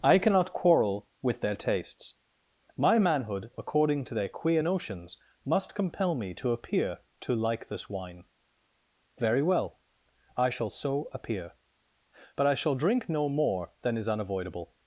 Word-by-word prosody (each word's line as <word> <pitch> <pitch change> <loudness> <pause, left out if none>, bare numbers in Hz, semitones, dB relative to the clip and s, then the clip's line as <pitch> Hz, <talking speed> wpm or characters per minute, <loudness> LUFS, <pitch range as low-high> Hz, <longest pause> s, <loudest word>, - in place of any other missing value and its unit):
I - - +9
cannot 190 -2 +4
quarrel 105 - +4
with 125 -3 0
their 105 - 0
tastes. - - -3 0.6
My - - +5
manhood, 125 - +1
according 150 -2 +1
to 115 - -8
their 100 -3 0
queer 165 -1 +1
notions, 110 - -3 0.3
must 165 +7 0
compel 185 -2 0
me 95 -7 -4
to 125 -2 -1
appear 120 0 -1 0.2
to 125 - -1
like 115 0 -1
this - - -6
wine. 90 -3 -7 0.9
Very 115 +4 +3
well. 180 +3 +1 0.6
I 125 0 +4
shall 120 -4 -2
so 140 +5 -2
appear. 100 -9 -5 0.8
But 140 - +3
I 145 - +5
shall 140 +1 +1
drink 195 - +1
no 150 -2 +1
more 140 - 0
than 120 -2 0
is 110 0 -4
unavoidable. 95 -5 -3
125 Hz, 150 wpm, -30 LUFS, 105-160 Hz, 0.9 s, I